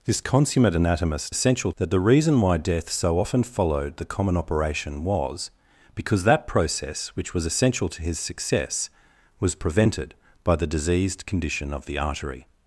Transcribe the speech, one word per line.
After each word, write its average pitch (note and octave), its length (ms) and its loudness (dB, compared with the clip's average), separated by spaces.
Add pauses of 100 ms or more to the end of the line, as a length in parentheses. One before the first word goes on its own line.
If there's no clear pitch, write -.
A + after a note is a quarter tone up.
This - 160 0
consummate C3 540 4
anatomist E2 600 0
essential, - 480 0
that F2 120 -2
the F#2+ 100 2
reason C3+ 420 4
why F2+ 160 4
death E2 320 -2
so E2+ 300 0
often A#2+ 240 0
followed D2 540 -2
the G#2 80 -8
common G2 320 0
operation D#2 680 -2
was, D#2+ 480 -4 (440)
because G2 280 0
that C3+ 240 4
process D#2 600 -2
which - 240 -8
was E2 120 0
essential G#2 440 0
to - 120 -10
his E2 180 -4
success - 680 -4 (500)
was F#2 160 0
prevented G2+ 580 0 (300)
by F2 120 4
the D#2+ 120 -2
diseased F2 580 0
condition D2+ 480 -4
of C#2+ 120 -10
the C#2+ 120 -6
artery. C#2+ 500 -6 (180)